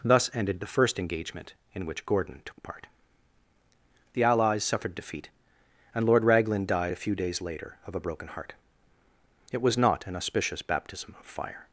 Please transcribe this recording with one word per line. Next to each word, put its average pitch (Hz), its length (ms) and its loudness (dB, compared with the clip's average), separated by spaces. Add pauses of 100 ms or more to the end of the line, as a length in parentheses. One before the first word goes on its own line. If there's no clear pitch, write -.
Thus 120 300 6
ended 98 260 -2
the 98 60 -8
first - 320 2
engagement 85 560 -8 (200)
in 95 120 -8
which 80 200 -8
Gordon 78 400 -2
took - 180 -16
part. - 240 -14 (1300)
The 120 100 2
Allies 110 400 4
suffered - 320 -2
defeat, - 340 -12 (640)
and 113 120 0
Lord 113 180 6
Raglan 110 420 4
died 90 280 0
a 95 60 -4
few 104 180 -4
days 90 260 -4
later 80 460 -10
of 85 80 -12
a 90 60 -4
broken 82 280 -8
heart. - 260 -12 (960)
It 120 100 -4
was 120 160 2
not 113 300 2
an 90 80 -6
auspicious - 480 -4
baptism - 560 -6
of - 80 -20
fire. - 460 -10